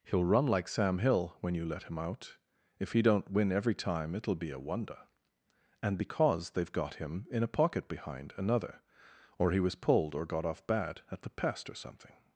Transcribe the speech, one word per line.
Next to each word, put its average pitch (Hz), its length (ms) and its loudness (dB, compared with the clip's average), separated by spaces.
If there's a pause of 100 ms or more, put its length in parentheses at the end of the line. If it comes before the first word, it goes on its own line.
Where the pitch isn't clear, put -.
He'll 90 200 2
run 110 240 6
like 95 200 2
Sam 95 320 2
Hill 98 420 2
when 87 140 0
you 82 100 -2
let 80 180 -6
him 82 140 -8
out. 82 400 -8 (420)
If - 140 -4
he 117 80 4
don't 107 300 4
win 98 200 2
every 104 240 2
time 82 400 -2
it'll 107 200 -2
be 80 160 -6
a 65 80 -8
wonder 85 380 -6 (880)
and 98 140 2
because 95 540 2
they've 87 200 -2
got 76 240 -2
him 82 360 -6
in 117 120 0
a 117 40 0
pocket - 400 0
behind 71 500 -10
another 104 440 -2 (560)
or 90 140 4
he 92 80 4
was 90 160 2
pulled 82 380 2
or 76 120 -2
got 80 200 -4
off 82 220 -4
bad 95 420 -2
at - 140 -10
the - 60 -8
pest - 400 -4
or - 60 -14
something. - 380 -16 (220)